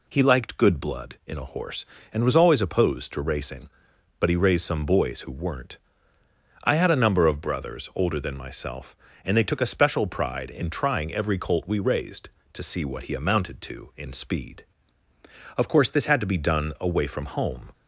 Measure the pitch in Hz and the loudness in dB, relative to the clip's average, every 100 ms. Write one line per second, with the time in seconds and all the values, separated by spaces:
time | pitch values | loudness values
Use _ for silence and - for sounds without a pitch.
0 | _ 139 131 127 117 - 107 76 76 62 | _ 2 6 4 2 4 4 4 -4 -6
1 | 58 - - 73 65 - 53 - - - | -10 -16 -10 -8 -8 -10 -10 -12 -14 -20
2 | - 110 120 156 175 131 95 - 101 64 | -8 0 4 6 6 4 2 2 2 0
3 | - - 73 76 - 65 - _ _ _ | -6 -4 -2 -2 -2 -6 -16 _ _ _
4 | _ _ 85 87 95 90 - 78 73 95 | _ _ 0 4 4 2 0 -2 2 2
5 | 67 57 - 65 87 67 62 - _ _ | 2 -4 -10 -6 -6 -6 -12 -20 _ _
6 | _ _ _ _ _ _ - 151 180 143 | _ _ _ _ _ _ 0 2 4 4
7 | 113 90 82 73 76 69 64 58 - - | 4 6 4 2 -4 -4 -6 -10 -10 -2
8 | 90 71 69 67 65 - 69 64 - _ | -2 0 -4 -8 -8 -8 -8 -10 -14 _
9 | - - - 110 110 143 123 - 147 135 | -20 -12 0 2 2 2 2 2 2 2
10 | 98 - 65 65 65 71 82 80 139 117 | -2 -2 -4 -4 -10 -6 -6 -2 -2 -2
11 | 78 101 104 95 - 85 - 104 104 101 | -4 -4 -2 -2 0 -2 0 -2 0 0
12 | 50 - - _ _ - - 87 71 65 | -2 -12 -14 _ _ -6 -4 -2 -4 -6
13 | - 69 78 107 87 62 - 58 53 - | -6 -4 0 0 -2 -8 -8 -8 -14 -14
14 | 69 - - 82 58 - - _ _ _ | -8 -6 -4 -6 -6 -16 -20 _ _ _
15 | _ _ - - - - 123 - 127 147 | _ _ -20 -20 -8 -2 4 4 4 0
16 | 139 143 101 90 78 78 76 - 90 82 | 2 0 0 0 0 0 -2 -4 -2 0
17 | 71 71 71 - 101 64 52 _ | -2 -4 -6 -4 -4 -6 -14 _